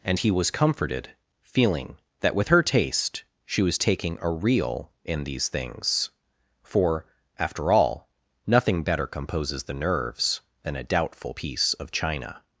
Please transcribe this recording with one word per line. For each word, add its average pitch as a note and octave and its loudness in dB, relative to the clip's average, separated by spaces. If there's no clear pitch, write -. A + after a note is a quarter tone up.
And F#2 0
he G#2+ 2
was F2+ 2
comforted, D2+ 0
feeling E2 2
that, F#2+ 2
with G2+ 2
her E3+ 6
taste, - 0
she - -2
was F2+ 2
taking F2 0
a E2+ 0
real D#2+ 0
in D#2 -2
these C#2 -4
things; - -4
for, E2+ 0
after D#2+ -2
all, E2 2
nothing G2+ 4
better D2 0
composes C#2+ -6
the - -8
nerves C#2 -2
than D2 -4
a B1+ -8
doubtful D#2+ -2
piece - -4
of D2 -8
china. D2+ -4